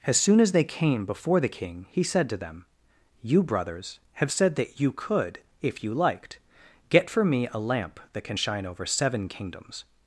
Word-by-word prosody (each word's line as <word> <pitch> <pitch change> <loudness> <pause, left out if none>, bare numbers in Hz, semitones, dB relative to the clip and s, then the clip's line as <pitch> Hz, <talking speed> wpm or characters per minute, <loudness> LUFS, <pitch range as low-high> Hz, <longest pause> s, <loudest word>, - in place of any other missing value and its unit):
As 130 -2 +5
soon 205 +3 +7
as 225 -4 +6
they 170 -4 +5
came 145 -11 -1
before 180 - +1
the - - -2
king 90 0 -10
he 180 - +1
said 175 -3 +1
to 105 - -4
them, 90 -2 -13 0.6
'You 170 - +4
brothers 90 - -5
have 150 -2 -1
said 185 0 +3
that - - -4
you 140 -1 +2
could, - - -3 0.2
if - - -4
you - - -4
liked, - - -1 0.5
get 170 +2 +5
for 225 - +2
me 125 -9 +1
a 110 - -7
lamp 120 +2 -3
that - - -8
can - - -6
shine 100 -3 -2
over 90 - -10
seven 125 -9 0
kingdoms. 95 -2 -12
130 Hz, 195 wpm, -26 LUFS, -, 0.6 s, soon